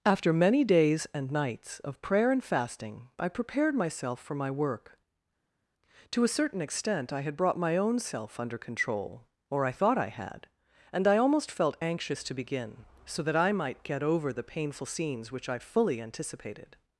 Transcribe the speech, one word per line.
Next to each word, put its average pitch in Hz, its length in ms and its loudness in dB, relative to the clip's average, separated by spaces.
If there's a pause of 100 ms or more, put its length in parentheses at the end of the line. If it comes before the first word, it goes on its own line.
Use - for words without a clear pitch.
After 196 300 4
many 196 300 6
days 160 500 6
and 135 160 -4
nights 139 520 -4
of - 200 -8
prayer 220 300 4
and 262 120 2
fasting 120 760 -4
I 175 80 0
prepared 294 480 0
myself 156 440 -2
for - 140 -8
my 139 160 -2
work. 135 480 -2 (1120)
To 240 140 4
a 226 100 0
certain 285 260 0
extent 151 520 -2
I 139 80 -4
had 147 160 -4
brought 180 200 2
my 165 200 2
own 226 240 0
self 113 400 -8
under 117 180 -6
control, 110 680 -6 (240)
or 139 160 0
I 127 60 2
thought 226 260 2
I 110 120 -2
had, - 400 -12 (420)
and 185 160 2
I 202 100 6
almost 285 320 2
felt 151 300 0
anxious 165 440 -4
to - 120 -8
begin, 127 520 -6 (180)
so - 180 -8
that 151 140 0
I 180 160 4
might 160 300 -2
get 139 200 -4
over 151 300 0
the - 240 -8
painful 147 300 -6
scenes 123 440 -6
which 131 200 -8
I 123 80 -4
fully 170 420 0
anticipated. - 800 -12 (200)